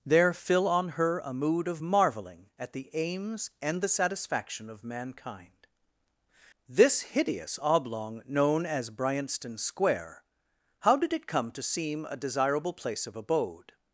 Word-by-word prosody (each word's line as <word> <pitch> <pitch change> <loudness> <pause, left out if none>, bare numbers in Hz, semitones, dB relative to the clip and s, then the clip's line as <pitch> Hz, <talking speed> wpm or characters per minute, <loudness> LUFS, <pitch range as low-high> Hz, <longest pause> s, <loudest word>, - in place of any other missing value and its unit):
There 170 +5 +6
fill 180 +2 +2
on 175 +1 +2
her 165 +2 0
a 135 - -8
mood 155 +6 0
of 170 -3 -4
marvelling 110 - +1
at 125 -1 -10
the 135 0 -9
aims 190 +7 -4
and 155 +5 -2
the 200 - +1
satisfaction 180 - -1
of 110 0 -16
mankind. 120 -6 -11 1.0
This 190 - +7
hideous 300 +4 -2
oblong, 115 -8 0
known 145 +4 +2
as 135 -8 -3
Bryanston 130 -1 -3
Square - - -1 0.6
how 245 - +8
did 335 +2 -1
it 315 -1 -3
come 115 -2 -1
to 135 - -10
seem 155 +1 -1
a 145 - -7
desirable 140 +5 0
place - - -4
of 110 - -13
abode? 110 - -3
145 Hz, 145 wpm, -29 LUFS, 120-175 Hz, 1.0 s, how